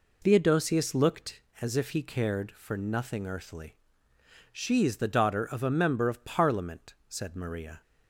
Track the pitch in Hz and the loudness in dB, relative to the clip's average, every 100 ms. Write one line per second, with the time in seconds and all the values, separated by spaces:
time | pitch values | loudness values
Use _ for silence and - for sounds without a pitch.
0 | _ _ 202 202 165 156 - 160 156 135 | _ _ 4 6 6 2 2 0 0 2
1 | 151 165 - - _ - 120 123 135 160 | 2 2 -16 -18 _ -10 -4 -2 -2 -6
2 | 135 - 110 101 101 - - 101 101 113 | -4 -2 -2 -2 -4 -12 -8 -4 -2 -4
3 | 127 110 95 92 - 82 78 _ _ _ | -4 -6 -6 -8 -10 -14 -16 _ _ _
4 | _ _ _ - _ - - 247 160 107 | _ _ _ -20 _ -12 -2 2 2 0
5 | 110 120 107 101 117 127 131 147 175 123 | 0 2 2 2 -4 -4 -2 0 0 2
6 | 120 117 - - 160 107 87 82 - _ | 0 -2 -6 2 2 2 -4 -12 -18 _
7 | _ - 90 90 87 85 78 80 _ _ | _ -10 -8 -8 -8 -8 -10 -16 _ _